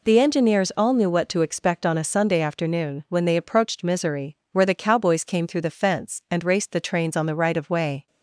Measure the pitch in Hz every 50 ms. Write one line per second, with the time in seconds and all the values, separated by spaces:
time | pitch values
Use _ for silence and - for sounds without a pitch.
0 | _ 226 220 233 269 294 285 285 247 220 214 202 190 - - - 214 240 262 247
1 | 208 180 170 175 - - - 175 160 151 - - - 185 175 _ - 175 160 160
2 | 156 - - 202 214 208 185 165 156 151 147 - 175 165 170 170 160 147 139 143
3 | 147 _ 175 175 175 170 165 170 165 - - 226 226 - - - - 175 180 180
4 | - 160 147 143 135 147 - _ _ _ _ 185 190 190 185 - - 214 226 240
5 | 208 180 165 160 - - - 175 165 170 - 175 160 160 - - - 196 180 135
6 | - - - - _ _ 180 170 165 180 185 202 - - - 170 - - - 175
7 | 165 160 156 170 156 156 151 160 165 165 165 170 151 _ 175 170 160 147 139 139
8 | _ _ _ _